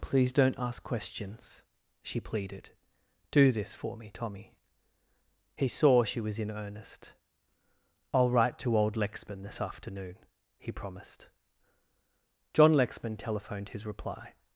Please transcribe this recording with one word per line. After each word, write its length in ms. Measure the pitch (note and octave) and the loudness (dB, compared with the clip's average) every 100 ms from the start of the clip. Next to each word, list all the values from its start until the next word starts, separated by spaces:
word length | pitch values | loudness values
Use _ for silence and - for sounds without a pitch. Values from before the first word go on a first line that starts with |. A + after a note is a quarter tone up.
"Please 320 | - C3+ B2+ | 2 2 4
don't 260 | C#3+ C3 - | 4 4 2
ask 240 | B2 A#2 | -6 -6
questions," 800 | - A#2 - - G2 A2 - - _ _ _ _ | -6 -6 -6 -8 -8 -10 -16 -18 _ _ _ _
she 160 | - - | -6 -6
pleaded, 520 | - G#3+ G3 G3 - _ _ _ _ _ _ | -4 -6 -6 -10 -16 _ _ _ _ _ _
"do 200 | D3 C3+ | 6 6
this 220 | A2+ G2 | 4 -4
for 220 | - A2+ | -6 -8
me, 160 | G#2+ A2 | -8 -14
Tommy." 460 | - A2 G2+ G2+ _ _ _ _ _ _ _ _ _ _ | -8 -8 -8 -16 _ _ _ _ _ _ _ _ _ _
He 120 | - C3 | -2 0
saw 360 | - D3 B2 | 6 8 8
she 160 | A2+ A#2 | 4 -2
was 200 | G#2+ G#2 | -2 -2
in 120 | G#2+ | -4
earnest. 640 | G#2+ G#2 G#2 - - - _ _ _ _ _ _ _ _ _ _ | -4 -8 -10 -12 -16 -18 _ _ _ _ _ _ _ _ _ _
"I'll 180 | C3+ B2+ | 2 4
write 280 | A#2+ A#2+ - | 4 4 2
to 160 | B2 | 2
old 220 | A2+ G#2+ G#2+ | 4 4 2
Lexman 460 | G#2 - - G2 | -2 -4 -8 -10
this 180 | G2 - | -6 -4
afternoon," 560 | F#2+ - - G2 F#2 F#2 _ _ _ _ | -4 -6 -10 -8 -10 -12 _ _ _ _
he 140 | - | -10
promised. 580 | G#2 G2 F2+ - - - _ _ _ _ _ _ _ _ _ _ _ _ | -8 -8 -10 -14 -16 -20 _ _ _ _ _ _ _ _ _ _ _ _
John 200 | - D#3 | 6 6
Lexman 440 | D3+ B2 - A2+ G#2+ | 6 2 -2 -6 -6
telephoned 520 | - G#2+ - G2+ G2 | -4 -4 -4 -8 -6
his 160 | G#2 | -8
reply. 480 | G#2+ G#2 - - - _ _ | -8 -8 -8 -8 -12 _ _